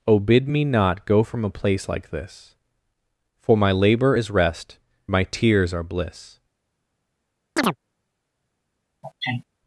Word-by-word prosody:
O 110 -2 +6
bid 120 +6 +3
me 150 0 0
not 105 -7 0
go 105 0 +4
from 115 -1 -6
a 100 - -4
place 100 -1 -3
like - - -7
this, - - -13 0.8
For 115 - +3
my 100 -2 +3
labor 115 +7 +3
is 115 -3 -2
rest, 85 -4 -1 0.3
my 95 -1 +2
tears 100 -2 +1
are 85 -1 -5
bliss!" 90 +1 -9
105 Hz, 120 wpm, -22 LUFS, 95-115 Hz, 0.8 s, O